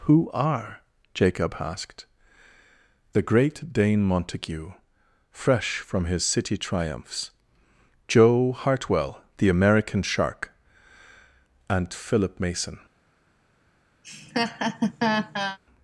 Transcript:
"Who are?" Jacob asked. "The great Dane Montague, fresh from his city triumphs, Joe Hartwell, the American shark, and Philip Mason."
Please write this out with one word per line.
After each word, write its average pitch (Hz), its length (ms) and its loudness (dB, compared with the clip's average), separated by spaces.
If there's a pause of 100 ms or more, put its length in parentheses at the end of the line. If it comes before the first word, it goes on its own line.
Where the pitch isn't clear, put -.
"Who 156 280 4
are?" 120 480 -4 (320)
Jacob 92 460 0
asked. - 460 -10 (1040)
"The 104 100 2
great 127 520 0
Dane 104 280 2
Montague, 87 720 -4 (580)
fresh - 500 0
from 92 260 -4
his 87 180 -2
city - 320 -2
triumphs, - 760 -6 (760)
Joe 120 460 6
Hartwell, 98 680 -2 (160)
the 101 120 4
American 101 520 2
shark, - 500 -4 (1160)
and 90 240 -2
Philip - 480 -2
Mason." 87 400 -6 (3000)